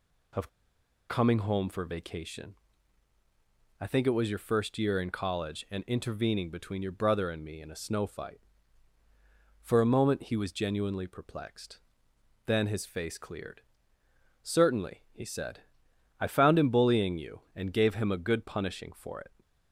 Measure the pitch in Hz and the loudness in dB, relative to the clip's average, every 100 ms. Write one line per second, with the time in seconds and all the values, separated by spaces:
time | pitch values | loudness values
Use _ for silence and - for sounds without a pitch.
0 | _ _ _ - - _ _ _ _ _ | _ _ _ -8 -8 _ _ _ _ _
1 | _ - 117 117 101 101 95 95 85 85 | _ 2 4 4 2 0 0 -4 -6 -8
2 | - 85 - - - 101 _ _ _ _ | -8 -10 -10 -12 -16 -18 _ _ _ _
3 | _ _ _ _ _ _ _ _ 98 131 | _ _ _ _ _ _ _ _ 0 2
4 | 127 113 110 101 - 110 101 - 107 95 | 4 2 0 -2 0 0 0 -2 0 0
5 | 90 - 95 90 78 76 - 98 - 123 | -2 -4 -4 -4 -6 -8 -8 -10 -4 -4
6 | 123 104 113 104 87 85 - 98 95 90 | -2 0 0 2 -2 -8 -8 -6 -6 0
7 | 107 104 90 80 78 80 78 78 - 107 | 2 2 0 -6 -10 -14 -14 -14 -4 -2
8 | 101 - - - _ _ _ _ _ _ | -2 -6 -12 -14 _ _ _ _ _ _
9 | _ _ _ _ _ _ - 117 113 131 | _ _ _ _ _ _ 2 4 6 6
10 | 139 135 - 113 101 - 104 101 101 98 | 4 2 -2 -2 -2 -2 -2 0 -2 -4
11 | 92 - - - - - - - _ _ | -6 -12 -14 -12 -12 -16 -20 -20 _ _
12 | _ _ _ _ - 110 104 104 - 92 | _ _ _ _ -2 0 0 -4 -6 -6
13 | 82 - - 82 - - _ _ _ _ | -6 -8 -12 -12 -12 -18 _ _ _ _
14 | _ _ _ _ - 160 165 123 80 - | _ _ _ _ -2 4 4 4 -4 -10
15 | _ - 117 - 69 - _ _ _ _ | _ -14 -10 -8 -8 -10 _ _ _ _
16 | _ _ - - 139 165 143 120 123 117 | _ _ -2 4 6 6 6 6 6 4
17 | 95 85 64 - _ - 95 110 110 101 | 2 -2 -8 -14 _ -8 -2 2 2 2
18 | 107 92 87 113 - 107 95 - 87 87 | -2 0 0 0 0 -4 -4 -6 -14 -14
19 | - - - _ _ _ _ | -12 -12 -12 _ _ _ _